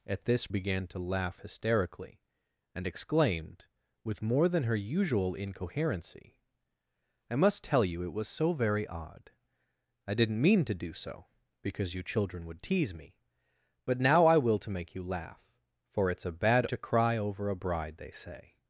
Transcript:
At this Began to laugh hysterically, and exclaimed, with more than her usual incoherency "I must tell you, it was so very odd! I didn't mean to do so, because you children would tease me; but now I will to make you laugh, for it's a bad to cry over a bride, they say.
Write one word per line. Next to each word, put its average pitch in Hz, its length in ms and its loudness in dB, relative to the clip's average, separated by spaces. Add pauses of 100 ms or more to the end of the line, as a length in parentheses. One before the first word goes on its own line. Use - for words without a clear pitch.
At 101 200 -6
this 120 220 0
Began 95 420 -2
to - 100 -8
laugh 92 420 -2
hysterically, - 800 -4 (520)
and 90 140 -4
exclaimed, 92 800 -2 (380)
with 110 180 -4
more 127 240 2
than 170 160 0
her 113 140 0
usual 107 580 0
incoherency 98 1040 -6 (880)
"I 120 60 -4
must 180 300 2
tell 131 180 4
you, 87 180 0
it 87 120 -4
was 107 160 -4
so 160 240 0
very 107 340 0
odd! 82 440 -12 (760)
I 101 80 -2
didn't 110 260 2
mean 185 240 6
to 104 100 -2
do 85 180 -8
so, - 340 -12 (360)
because 95 320 -4
you 90 80 -6
children 90 440 -4
would 82 160 -12
tease 147 320 -2
me; 76 220 -18 (680)
but 127 140 0
now 147 260 6
I 160 120 8
will 117 220 4
to 107 120 -6
make 87 240 -6
you 92 80 -6
laugh, 90 500 -8 (380)
for 98 200 2
it's - 140 -6
a 90 60 -2
bad 113 360 2
to 120 100 -4
cry 117 400 2
over 104 320 -2
a 101 80 -2
bride, 82 420 -4
they 76 120 -12
say. - 460 -16 (140)